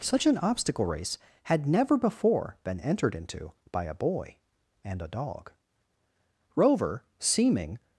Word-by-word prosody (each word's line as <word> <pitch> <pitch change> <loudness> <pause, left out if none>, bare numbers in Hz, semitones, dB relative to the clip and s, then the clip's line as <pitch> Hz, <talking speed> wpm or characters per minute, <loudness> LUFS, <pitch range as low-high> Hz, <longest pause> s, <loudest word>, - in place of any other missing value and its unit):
Such 265 +4 +2
an 295 -5 +5
obstacle 235 +7 0
race - - -4 0.2
had 160 -3 +1
never 255 - +4
before 230 -3 +1
been 95 -1 -5
entered - - 0
into 80 +1 -11 0.2
by 90 -1 -3
a 80 - -7
boy - - -3 0.5
and 95 -2 -7
a 85 - -8
dog. 80 - -8 1.0
Rover, - - +3 0.2
seeming 240 +3 +3
180 Hz, 135 wpm, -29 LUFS, -, 1.0 s, an